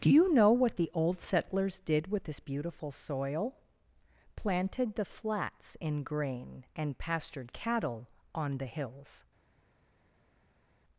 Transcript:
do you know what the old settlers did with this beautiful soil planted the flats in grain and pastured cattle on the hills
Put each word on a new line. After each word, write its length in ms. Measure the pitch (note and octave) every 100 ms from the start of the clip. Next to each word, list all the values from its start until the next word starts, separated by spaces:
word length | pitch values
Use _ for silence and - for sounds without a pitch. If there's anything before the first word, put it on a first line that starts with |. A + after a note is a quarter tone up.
do 80 | B3+
you 240 | C#4+ F#4
know 160 | C#4+ G#3
what 280 | B3 B3 -
the 120 | E3+
old 260 | E3 D#3+ F#3
settlers 560 | - F3 - F#3+ F#3+ -
did 300 | - D#3 F3
with 180 | G3+
this 160 | - D3
beautiful 500 | - C#3 E3+ - D3+
soil 680 | - - C3+ C#3 D3+ A3+ - _ _ _ _ _ _ - -
planted 580 | G#3+ F3+ F#3+ - A#3+
the 80 | G#3
flats 720 | G3 - G#3+ G#3+ A2+ _ - -
in 240 | D#3+ D3
grain 600 | C3+ D3+ C#3+ B2 C3 C3 -
and 240 | - D3+ C3+
pastured 560 | - E3 - C#3+ B2
cattle 560 | - A#3 A#3 D#3 A#2 A#2 - _
on 240 | D#3+ D3 C3+
the 80 | C3
hills 580 | D#3 B2+ C3+ - - - _ _ _ _ _ _ _ _ _ _ _ _ _ _ _ _